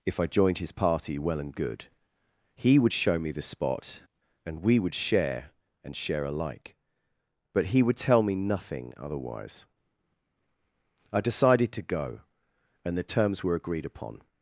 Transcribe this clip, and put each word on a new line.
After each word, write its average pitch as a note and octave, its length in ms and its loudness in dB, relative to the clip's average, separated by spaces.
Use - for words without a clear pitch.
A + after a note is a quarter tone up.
If - 140 -2
I E2+ 80 2
joined F#2+ 300 4
his E2 140 -6
party D#2+ 480 0
well D#2 200 -2
and C#2+ 140 -8
good: A#1+ 340 -6
he C3+ 240 6
would A#2 140 4
show E2+ 280 2
me D#2 120 -4
the D2 100 -6
spot, - 640 -6
and D#2+ 180 -8
we A#2 160 6
would F2+ 140 0
share C#2 580 0
and C#2+ 120 -12
share D2+ 280 -4
alike, D2 520 -8
but F2 140 2
he B2 160 4
would A#2 140 2
tell A#2+ 260 4
me G2+ 140 0
nothing E2+ 600 -4
otherwise. B1 720 -10
"I G#2 80 2
decided A#2+ 520 4
to G2+ 100 -6
go, C#2 400 -4
and F2 120 -2
the F2+ 80 -2
terms G#2 380 0
were F2 140 0
agreed D#2+ 300 -6
upon. A1+ 360 -12